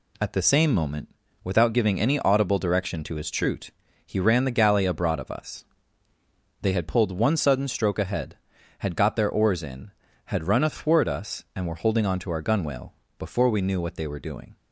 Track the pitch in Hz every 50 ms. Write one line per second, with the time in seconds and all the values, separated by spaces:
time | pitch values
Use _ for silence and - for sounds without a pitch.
0 | _ _ _ - 107 - - 98 - - - 151 165 156 127 87 78 71 73 76
1 | - _ _ _ _ _ _ _ - 90 95 113 117 117 107 120 107 107 98 78
2 | 92 127 143 143 - 95 101 107 104 90 98 92 90 87 87 92 - - - 80
3 | 78 - 82 76 76 - - - 87 123 82 - - - _ _ _ _ _ _
4 | _ _ - 95 90 107 113 123 131 131 120 113 110 107 104 101 98 92 85 -
5 | 87 82 80 71 65 - - - - - - - _ _ _ _ _ _ _ _
6 | _ _ _ _ _ _ _ _ _ _ _ _ - 98 92 95 82 - - 123
7 | 110 90 92 90 113 139 165 156 - 143 135 131 139 127 - - 117 104 101 -
8 | 98 90 101 82 69 - - _ _ _ _ _ _ _ _ _ - 98 85 -
9 | 101 110 - - 107 101 - 107 110 107 95 85 80 69 64 67 - 101 _ _
10 | _ _ _ _ _ - 101 90 80 85 104 127 151 156 - - - 151 165 160
11 | 117 85 71 78 104 - - - - _ _ 98 90 85 82 85 - 110 110 113
12 | 107 98 92 92 - 95 82 80 78 - 110 104 85 76 67 62 69 69 _ _
13 | _ _ _ _ - - - 123 127 127 107 104 92 95 95 90 85 85 - -
14 | 80 73 73 73 71 80 71 55 55 - 104 _ _ _